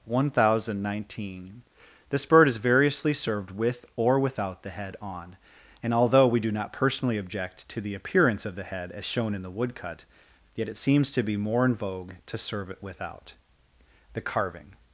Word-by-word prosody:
One 130 Hz, +5 st, 0 dB
thousand 110 Hz, -4 st, +2 dB
nineteen, 100 Hz, 0 st, -8 dB, 0.5 s
this 140 Hz, 0 st, 0 dB
bird 160 Hz, +1 st, +9 dB
is 125 Hz, -, +1 dB
variously 140 Hz, +6 st, +3 dB
served 105 Hz, -9 st, -3 dB
with 120 Hz, +4 st, -2 dB
or 125 Hz, +3 st, +3 dB
without 105 Hz, -9 st, -2 dB
the 100 Hz, -, -10 dB
head 95 Hz, -1 st, -10 dB
on; 90 Hz, -2 st, -11 dB, 0.5 s
and 115 Hz, 0 st, 0 dB
although 125 Hz, +3 st, +6 dB
we 120 Hz, -1 st, +3 dB
do 110 Hz, 0 st, -2 dB
not 105 Hz, -1 st, -4 dB
personally 130 Hz, -4 st, 0 dB
object 90 Hz, -1 st, -8 dB
to 115 Hz, -, -5 dB
the 105 Hz, 0 st, -6 dB
appearance 110 Hz, -, +2 dB
of 100 Hz, -4 st, -7 dB
the 100 Hz, -, -8 dB
head 90 Hz, -1 st, -8 dB
as 105 Hz, -, -11 dB
shown 110 Hz, -4 st, -2 dB
in 95 Hz, -, -7 dB
the 90 Hz, -, -11 dB
woodcut, 120 Hz, +6 st, -7 dB, 0.5 s
yet -, -, -4 dB
it -, -, -7 dB
seems 140 Hz, 0 st, +3 dB
to 125 Hz, -, +1 dB
be 105 Hz, -2 st, -3 dB
more 110 Hz, +5 st, +1 dB
in 125 Hz, -2 st, +2 dB
vogue 95 Hz, -3 st, -8 dB
to -, -, -6 dB
serve 100 Hz, -3 st, -5 dB
it 95 Hz, -, -13 dB
without. 95 Hz, -4 st, -12 dB, 0.8 s
The -, -, -6 dB
carving -, -, -4 dB
110 Hz, 185 wpm, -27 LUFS, 100-125 Hz, 0.8 s, bird